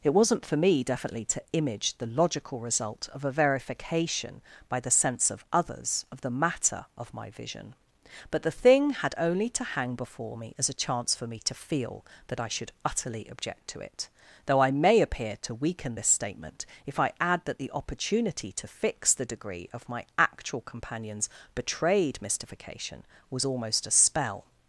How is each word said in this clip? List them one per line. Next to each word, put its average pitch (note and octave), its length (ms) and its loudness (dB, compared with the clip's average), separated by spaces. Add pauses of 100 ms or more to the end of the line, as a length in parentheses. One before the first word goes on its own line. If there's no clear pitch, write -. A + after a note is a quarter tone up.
It C#3+ 100 4
wasn't A3 320 4
for D#3 120 0
me D#3 260 6
definitely A#2+ 420 -4
to - 180 -4 (100)
image C#3+ 440 -2
the A#2 120 -6
logical C#3 500 0
result A#2 540 -4
of C3+ 100 -8
a C#3 80 0
verification C#3 1080 0 (260)
by B2+ 120 -2
the A#2+ 120 -2
sense - 380 4
of G#2 240 -6
others - 580 0
of C#3 100 -16
the B2+ 100 -4
matter - 540 0 (120)
of A#2+ 160 -10
my A2 160 -12
vision; A2 460 -12 (560)
but D#3 100 0
the - 80 0
thing C4+ 440 8
had C#3+ 260 -2
only F3 320 2
to - 120 -4
hang B2+ 300 -4
before A#2 440 -8
me A#2 200 -12
as C3 120 0
a C3+ 100 -6
chance B2 340 0
for - 140 -4
me A#2 100 -8
to - 160 -4
feel A#2 500 -4 (260)
that B2 100 -4
I A#2 80 -4
should - 240 -6 (120)
utterly - 440 -4
object - 400 -10
to - 120 -12
it, - 300 -12 (380)
though C3+ 140 6
I C3+ 100 6
may F3 300 6
appear A#2 420 0
to - 100 -8
weaken C3 440 -2
this G#2+ 120 -4
statement - 580 -2 (200)
if - 120 -6
I C#3 220 2
add F3 240 2
that - 140 -4
the C3+ 160 -8
opportunity D#3 800 -2
to - 160 -8
fix - 480 0
the B2+ 100 -4
degree F#2+ 480 -8
of - 160 -12
my A#2+ 160 -6 (100)
actual - 460 0
companion's A2 680 -8 (280)
betrayed E3 680 2
mystification - 840 -8 (240)
was B2+ 160 -2
almost B2 420 -2
a - 40 -4
spell. G#2+ 540 2 (240)